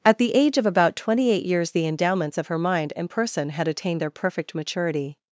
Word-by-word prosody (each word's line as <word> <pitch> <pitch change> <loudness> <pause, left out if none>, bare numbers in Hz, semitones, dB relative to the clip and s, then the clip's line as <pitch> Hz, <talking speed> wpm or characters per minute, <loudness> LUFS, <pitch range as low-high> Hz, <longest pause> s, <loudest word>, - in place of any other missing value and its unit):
At 220 0 +7
the 240 -1 +2
age 280 +2 +4
of 270 - +3
about 180 -5 +4
twenty 235 +3 +1
eight 205 -5 +2
years, 175 -2 0
the 165 -1 0
endowments 160 -1 0
of 160 - -4
her 165 - -2
mind 170 -3 0
and 175 - -6
person 225 -11 -2
had 160 +2 -3
attained 165 +2 -2
their 155 -2 -3
perfect 175 -2 -4
maturity. 155 -3 -4
175 Hz, 225 wpm, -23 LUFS, 160-200 Hz, -, At